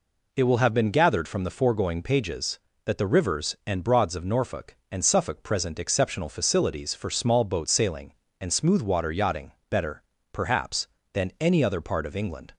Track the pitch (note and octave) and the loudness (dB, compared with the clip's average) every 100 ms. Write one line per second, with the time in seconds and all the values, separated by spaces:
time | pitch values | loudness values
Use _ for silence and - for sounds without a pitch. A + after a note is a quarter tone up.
0 | _ _ _ - B2 A#2+ B2 A2+ A2 B2+ | _ _ _ 0 2 4 4 4 2 4
1 | E3+ G2+ D2+ G2+ F2+ - B2+ G#2+ F#2 E2+ | 4 4 -2 -4 -4 0 2 2 0 -2
2 | E2+ C#3 F#2 C#2 - - _ _ - - | 0 0 0 -6 -6 -8 _ _ -6 -2
3 | G2 D#3 B2+ D2+ - - - F#2 F2 B2 | 2 2 2 -2 -6 -8 -6 -4 2 2
4 | G2 F2 F2+ A#2+ B2+ C2+ - _ _ F#2+ | 2 -2 -2 -2 -2 -8 -14 _ _ -2
5 | - G3 - D#2 - G2+ F2 D#2+ E2 - | 2 2 0 -10 -4 -2 -2 -6 -4 0
6 | C3+ - D#2 - - F#3 B2+ D2+ C#2+ - | 0 -2 -8 -4 0 2 0 -2 -8 -8
7 | F#2+ - A#2+ A#2+ G#2 F2+ D#2 - G#2+ D2+ | -6 -2 2 2 2 -2 0 0 0 -2
8 | C#2+ _ _ _ F2+ - D#3+ G3 G#2 F2+ | -12 _ _ _ -4 0 2 2 2 0
9 | D#2+ E2+ G2+ D#2+ C#2 _ _ G#2 E2 D2+ | 0 0 0 -2 -8 _ _ -2 -2 -8
10 | _ _ _ - F2+ A#2+ B1+ - - _ | _ _ _ -6 -2 -2 -2 -6 -6 _
11 | _ G2 F#2 _ E3 F3+ A#2 F2+ - F2 | _ -4 -4 _ 2 4 2 0 -2 -4
12 | D2+ G2 G#2+ C#2+ B1+ | -2 -4 -6 -8 -14